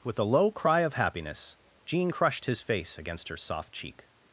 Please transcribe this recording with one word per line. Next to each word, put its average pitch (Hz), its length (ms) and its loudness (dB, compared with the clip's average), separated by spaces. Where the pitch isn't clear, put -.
With 120 140 -4
a 113 60 4
low 147 280 6
cry 165 280 4
of 160 160 0
happiness 82 640 -2
Jean 180 240 0
crushed 160 380 0
his 123 160 0
face 95 360 -2
against 82 300 -8
her 80 100 -8
soft - 360 -8
cheek. - 340 -14